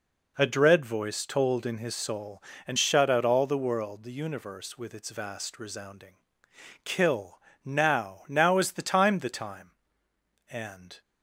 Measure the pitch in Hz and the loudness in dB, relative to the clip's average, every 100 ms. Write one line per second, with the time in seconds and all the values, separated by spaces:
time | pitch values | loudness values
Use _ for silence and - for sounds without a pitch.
0 | _ _ _ - 139 135 151 175 123 113 | _ _ _ 0 0 6 6 6 4 -4
1 | 107 - - 139 131 123 120 113 117 - | -4 -6 -4 0 2 0 -2 -6 -8 -8
2 | - 107 104 98 - - - 123 - 151 | -6 -8 -10 -16 -20 -16 -6 -2 4 4
3 | 135 123 120 127 139 139 127 117 104 104 | 4 4 4 2 2 -2 0 -2 -4 -10
4 | 117 127 160 139 104 95 - - 113 107 | -14 -8 -8 -8 -10 -12 -14 -12 -12 -12
5 | - 113 104 95 - - 107 107 101 98 | -12 -8 -8 -8 -12 -10 -12 -12 -12 -18
6 | 95 _ _ _ _ - - - - - | -20 _ _ _ _ -20 -20 -16 -8 2
7 | 175 117 92 - _ _ 135 143 156 135 | 2 2 -4 -20 _ _ -4 0 2 2
8 | 101 95 - 143 170 185 180 - - 190 | -2 -12 -2 4 6 4 0 -4 0 4
9 | 202 190 120 - 107 95 90 _ _ _ | 4 2 -4 -6 -10 -12 -20 _ _ _
10 | _ _ _ _ _ 120 110 95 90 - | _ _ _ _ _ -10 -10 -14 -20 -20
11 | _ _ | _ _